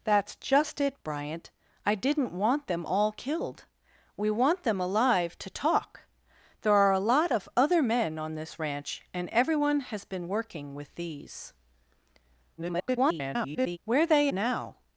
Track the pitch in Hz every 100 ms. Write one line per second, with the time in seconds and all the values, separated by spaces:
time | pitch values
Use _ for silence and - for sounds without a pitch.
0 | - 208 - - - 269 311 - 277 269
1 | - 147 147 165 - _ _ _ - 208
2 | 254 294 247 175 214 285 - 175 170 190
3 | 214 - 262 320 156 - - _ _ _
4 | _ - 214 214 262 359 247 196 180 202
5 | 254 196 175 - 190 - 302 349 - -
6 | _ _ _ _ _ _ 214 208 202 190
7 | 202 269 339 220 - - 294 349 240 240
8 | 180 156 156 156 160 - 151 143 - -
9 | _ 180 180 226 254 302 294 294 254 208
10 | - 185 175 208 220 156 143 143 143 -
11 | 170 147 - - - _ _ _ _ _
12 | _ _ _ _ _ - 170 170 - 240
13 | 277 156 135 185 165 156 254 175 - 254
14 | 320 302 294 185 226 185 113 - _